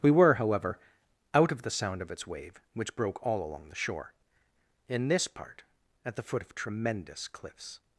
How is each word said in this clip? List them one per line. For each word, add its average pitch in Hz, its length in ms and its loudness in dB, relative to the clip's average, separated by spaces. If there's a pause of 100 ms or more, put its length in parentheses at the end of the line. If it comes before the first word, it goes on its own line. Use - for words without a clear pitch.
We 147 100 8
were, 156 240 8
however, 104 440 0 (560)
out 160 180 6
of 123 100 -6
the 110 80 -6
sound 95 320 -4
of 85 80 -8
its - 160 -10
wave, 82 340 -10 (140)
which 110 220 -6
broke 104 300 -2
all 107 180 0
along 76 260 -10
the - 60 -16
shore, - 380 -6 (760)
in 123 200 -2
this 180 200 2
part, - 360 -14 (400)
at 120 120 -8
the 127 60 -6
foot 123 200 -4
of - 120 -18
tremendous 107 760 -4
cliffs. - 520 -16 (200)